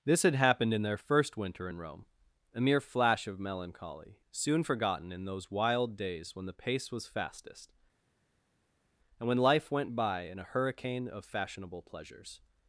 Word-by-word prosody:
This 160 +4 +5
had 185 - +7
happened 125 -4 +5
in 110 - +1
their 105 0 -1
first 145 +1 +2
winter 90 -3 -6
in 85 -1 -9
Rome 80 -4 -12 0.5
a 120 - -3
mere 140 +1 +5
flash 115 -3 +3
of 100 -2 -8
melancholy 95 -3 -9
soon 155 +3 +2
forgotten 110 - -1
in 90 +2 -9
those 95 0 -8
wild 115 +2 +1
days 90 -3 -7
when 95 0 -9
the 95 - -9
pace 130 +1 -3
was 115 -2 -6
fastest, - - -9 1.4
and 115 - -5
when 125 - +3
life 135 +5 +5
went 145 -4 -1
by 110 -6 0
in 90 +2 -11
a 95 - -12
hurricane 125 -1 -2
of - - -12
fashionable 90 -2 -7
pleasures. - - -15
115 Hz, 170 wpm, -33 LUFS, 95-130 Hz, 1.4 s, had